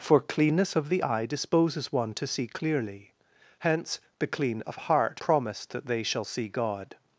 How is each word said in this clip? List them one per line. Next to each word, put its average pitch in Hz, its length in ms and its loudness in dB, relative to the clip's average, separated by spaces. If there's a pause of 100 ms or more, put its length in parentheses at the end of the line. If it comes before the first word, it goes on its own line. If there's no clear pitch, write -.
For 151 180 8
cleanness 156 560 2
of 147 140 2
the 180 140 0
eye 113 240 0
disposes 151 640 0
one 113 220 0
to - 120 -6
see 127 220 -4
clearly: 110 640 -4 (460)
hence - 420 -2 (180)
the 156 80 0
clean 120 400 -2
of - 100 -8
heart 135 440 2
promised 127 540 0
that 123 160 -8
they 113 180 -2
shall 113 180 -2
see 113 240 -6
God. 101 480 -4 (240)